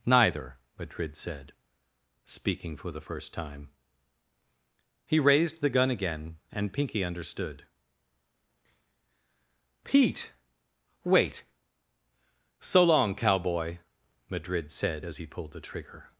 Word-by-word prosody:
"Neither," 75 - +4 0.2
Madrid 80 -3 -6
said, 75 -4 -9 0.7
speaking 80 -3 -4
for - - -8
the - - -11
first - - -8
time. 75 -3 -9 1.4
He 155 - +3
raised 155 +3 +5
the 145 -1 +2
gun 130 -1 +4
again, 80 -8 -4
and 100 -1 -3
Pinky 135 -8 -1
understood. 85 -1 -6 2.2
"Pete... - - +3 0.7
wait..." - - +3 1.2
"So 180 -1 +6
long, 140 - +5
cowboy," 85 -3 +1 0.5
Madrid 90 -3 -4
said 80 -2 -2
as 85 -3 -7
he 85 - -8
pulled 80 -1 -10
the - - -12
trigger. - - -11
90 Hz, 105 wpm, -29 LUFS, 80-125 Hz, 2.2 s, So